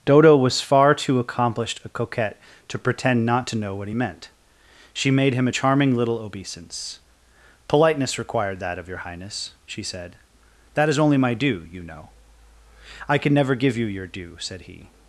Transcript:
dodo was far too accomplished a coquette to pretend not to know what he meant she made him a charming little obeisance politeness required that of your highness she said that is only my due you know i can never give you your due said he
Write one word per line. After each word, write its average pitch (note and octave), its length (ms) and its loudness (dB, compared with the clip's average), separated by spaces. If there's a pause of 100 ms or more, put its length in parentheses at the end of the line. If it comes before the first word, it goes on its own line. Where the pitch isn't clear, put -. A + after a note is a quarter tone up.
dodo D3+ 320 8
was B2+ 260 2
far C#3 340 4
too C3+ 240 0
accomplished A#2+ 680 -4
a A2+ 40 -14
coquette A2+ 500 -6 (300)
to - 100 -8
pretend B2 460 0
not B2 220 0
to A#2+ 100 -6
know G#2 180 -6
what G2+ 120 -10
he G#2 60 -10
meant A2 380 -8 (640)
she - 160 -2
made C3+ 240 2
him B2+ 120 0
a A#2+ 60 0
charming C3+ 480 2
little A#2 220 -2
obeisance F#2 800 -14 (680)
politeness D3+ 520 2
required G2+ 400 -4
that F2+ 180 -6
of F2 100 -14
your F2+ 120 -12
highness F2+ 560 -12 (100)
she - 160 -12
said G2 360 -12 (580)
that D3+ 120 2
is D3 120 0
only D3+ 180 4
my B2 160 2
due G#2+ 380 -2
you F2+ 100 -14
know D#2+ 300 -16 (960)
i C#3+ 120 2
can D3 140 2
never C#3 220 4
give A#2+ 220 0
you A#2 80 -2
your F#2+ 240 -8
due E2+ 320 -14
said F#2 220 -12
he E2+ 260 -20 (200)